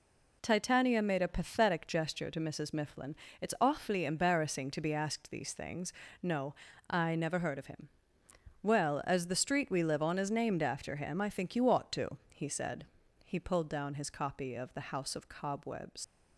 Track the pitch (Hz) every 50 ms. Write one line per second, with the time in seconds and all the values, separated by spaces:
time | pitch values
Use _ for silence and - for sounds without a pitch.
0 | _ _ _ _ _ _ _ _ - - 220 214 - - 254 254 254 254 240 220
1 | 214 208 196 185 180 175 - - 170 - - - 226 208 175 160 - - - 165
2 | 160 151 - - 151 - - 160 160 156 147 - 151 151 - 156 147 - - -
3 | - 139 156 - - - - - - - - - 233 262 - - - - 208 185
4 | 165 135 160 147 180 180 180 165 156 147 - - 135 139 - 175 156 156 151 151
5 | 151 151 - - - - - - - - - - - 73 98 156 180 - - -
6 | - - - - - 175 165 143 135 147 - - - - - - _ - - 175
7 | 165 165 165 165 165 160 175 180 170 160 139 139 - - - - 151 - _ _
8 | _ _ _ _ _ - - - _ - - - - 202 226 214 165 147 147 139
9 | - - 180 180 170 175 185 - - - 277 285 277 - 185 175 170 160 151 143
10 | 156 160 175 190 196 196 220 226 233 226 196 160 143 127 131 139 - - 139 147
11 | 147 - 147 185 202 208 - - 185 170 - 233 247 254 196 - - - - 151
12 | 113 - - - _ _ - - 151 139 - - 127 - - - - - _ _
13 | _ _ _ _ _ - - 175 - - 185 175 160 147 156 147 143 143 143 143
14 | 143 - - - 151 139 - - 139 131 120 117 127 - - 156 - - - 135
15 | 143 - - - - _ - - - 147 143 139 - 131 123 - - - _ -
16 | - _ _ _ _ _ _